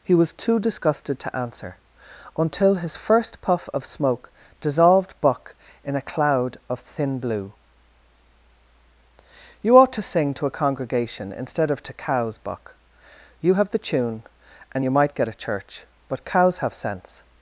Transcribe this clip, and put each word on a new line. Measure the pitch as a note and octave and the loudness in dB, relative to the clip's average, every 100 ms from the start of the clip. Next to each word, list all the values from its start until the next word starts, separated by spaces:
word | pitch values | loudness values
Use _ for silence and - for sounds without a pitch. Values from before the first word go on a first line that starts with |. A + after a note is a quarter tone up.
He | - | 4
was | F3 E3 | 2 2
too | - - A3+ | 0 0 0
disgusted | A3 - D#3+ D3 - C3 | 0 0 0 0 -6 -6
to | - | -6
answer, | - A#2+ - F2+ - _ _ - - - | -6 -4 -6 -8 -16 _ _ -20 -20 -12
until | - E3 - G3 | -4 -2 2 2
his | F#3+ E3 | 2 -2
first | - - A3+ A3 - | -6 2 2 2 -6
puff | - F3 - | -2 -2 -2
of | C3+ | -6
smoke | - - C#3 A#2+ - _ - _ | -4 -2 0 -2 -8 _ -20 _
dissolved | D3+ C#3+ E3+ F#3+ F#3 - | -4 4 6 6 2 0
Buck | D3 B2 - - - - | 0 0 -10 -20 -20 -12
in | - | -6
a | C#3 - | -6 -4
cloud | - D3 C3+ B2 - _ | -2 0 2 -2 -6 _
of | B2+ | -8
thin | - - C#3 C3 | -8 -6 -4 -4
blue. | A#2+ G#2+ G2 _ _ _ _ _ _ _ _ _ _ _ _ _ _ _ _ _ _ - - _ | -4 -4 -6 _ _ _ _ _ _ _ _ _ _ _ _ _ _ _ _ _ _ -20 -20 _
"You | G#3 B3+ | 6 8
ought | C4 | 8
to | A#3 | 2
sing | - E3+ C#3+ | 0 0 0
to | C3+ | -2
a | C#3+ | -4
congregation | - C#3+ C3+ A#2+ B2 A#2 - G2 | 0 -2 -2 -2 -2 -2 -8 -10
instead | - C3 - D#3 | -8 -6 -2 -2
of | C#3 | -2
to | - | -6
cows, | - - C3 A2+ G#2+ | -10 -4 -2 -2 -6
Buck. | G2 F#2+ - _ _ _ - - - _ | -10 -10 -14 _ _ _ -20 -20 -20 _
You | E3 | 0
have | F#3 G3+ | 2 0
the | G#3+ | -2
tune, | - D3 A#2+ A2 - _ _ - - | 0 0 0 -4 -12 _ _ -20 -8
and | C3+ | -4
you | C3 | 0
might | C#3 D3 - | 2 0 0
get | A2+ | -4
a | |
church; | A2 - G2+ - - - _ _ | -4 -6 -8 -8 -18 -18 _ _
but | C3 - | -12 -2
cows | F#3 F3+ F3 | 2 2 2
have | B2 - | -4 -4
sense." | A2+ F#2+ - - _ _ | -8 -8 -10 -14 _ _